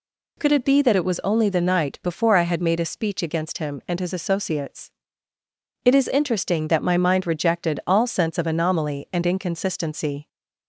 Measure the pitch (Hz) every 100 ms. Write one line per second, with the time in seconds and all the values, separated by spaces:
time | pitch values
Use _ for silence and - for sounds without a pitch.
0 | _ _ _ _ 285 294 277 277 269 196
1 | 175 175 190 226 214 180 175 185 147 -
2 | - - 226 190 170 170 170 165 165 -
3 | 214 - 160 160 156 - 151 143 - 175
4 | 180 180 - 196 - 151 139 - - _
5 | _ _ _ _ _ _ _ _ 247 269
6 | 254 285 294 214 - 165 156 156 185 175
7 | 180 185 175 160 170 170 165 151 - 196
8 | 240 - 165 170 160 160 170 175 151 143
9 | - 175 175 185 180 165 190 - 156 -
10 | 151 143 - _ _ _